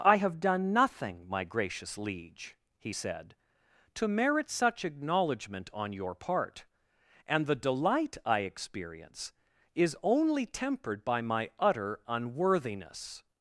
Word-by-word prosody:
"I 205 +2 +10
have 195 -5 0
done 190 +1 +2
nothing, 105 - +2
my 95 0 -2
gracious 85 +3 -3
liege," 90 -6 -8 0.2
he - - -7
said, - - -6 0.6
"to 225 - 0
merit 275 +8 +3
such 235 -4 +2
acknowledgment 145 - -1
on 105 -1 -5
your 95 -2 -6
part, - - -3 0.6
and 155 +1 +2
the 150 - +3
delight 150 - +1
I 105 - +4
experience 85 -4 -8 0.4
is 170 -4 +3
only 290 +2 +4
tempered 230 - -4
by 120 -1 +1
my 115 -1 -1
utter 105 -1 +2
unworthiness." 120 - -1
140 Hz, 125 wpm, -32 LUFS, -, 0.6 s, I